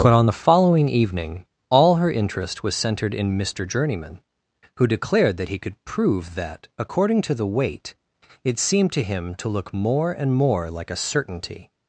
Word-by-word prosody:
But 125 -2 +8
on 115 0 +7
the 110 -2 +1
following 170 -4 +6
evening 90 -8 -2 0.3
all 160 +7 +7
her 170 0 +2
interest 110 -8 -4
was - - -2
centered 110 -2 -1
in 100 -1 -2
Mister 95 -1 -3
Journeyman, 95 - -4 0.6
who 125 - +4
declared 110 -3 +2
that 95 0 -6
he 100 - -4
could 95 0 -10
prove 90 - -2
that 85 -4 -9
according 205 +3 +1
to 150 - -1
the 110 -5 -3
weight 125 +7 -3 0.5
it 125 -3 -2
seemed 195 - +2
to 145 - 0
him 90 -3 -6
to 110 - -6
look 105 -2 -6
more 135 - 0
and 135 -5 -2
more 125 -12 +1
like 85 +1 -10
a 90 - -6
certainty. 95 - -4
110 Hz, 180 wpm, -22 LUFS, 95-145 Hz, 0.6 s, But